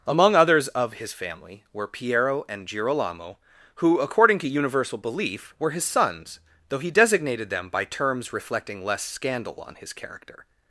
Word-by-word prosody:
Among 195 +4 +6
others 160 -3 +7
of 120 -3 -3
his - - -9
family 95 +6 -11
were 105 0 -7
Piero 125 +4 -1
and 100 -2 -10
Girolamo, 95 -5 -4 0.4
who, 170 +1 +3
according 220 -3 +5
to 150 -5 -4
universal 135 -3 -1
belief, - - -6
were 160 +2 0
his 170 +1 -3
sons, 80 - 0 0.3
though 135 - -4
he 175 - -5
designated 160 - +3
them 90 +1 -4
by - - -2
terms 130 -4 -3
reflecting 100 -2 -6
less 100 0 -3
scandal 125 -5 -6
on - - -16
his - - -12
character. - - -16
130 Hz, 165 wpm, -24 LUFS, 105-160 Hz, 0.4 s, others